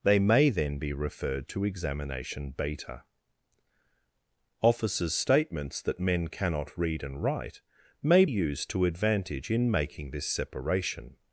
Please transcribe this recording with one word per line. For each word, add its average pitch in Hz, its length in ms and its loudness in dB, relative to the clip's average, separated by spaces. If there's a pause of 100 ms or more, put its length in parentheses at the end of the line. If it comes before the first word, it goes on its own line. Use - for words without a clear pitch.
They 104 160 6
may 117 300 6
then 76 280 0
be 71 160 -2
referred 69 560 -4
to 98 140 -2
examination 71 880 -4
beta. 71 520 -6 (1600)
Officers' 107 520 2
statements 85 680 0
that - 180 -2
men 90 280 0
cannot 80 500 -4
read 82 260 -2
and 69 180 -8
write 110 400 -4 (420)
may 180 220 6
used 90 460 0
to 90 140 2
advantage 90 680 0
in 120 200 2
making 76 400 -2
this 71 160 -6
separation. 69 920 -4 (160)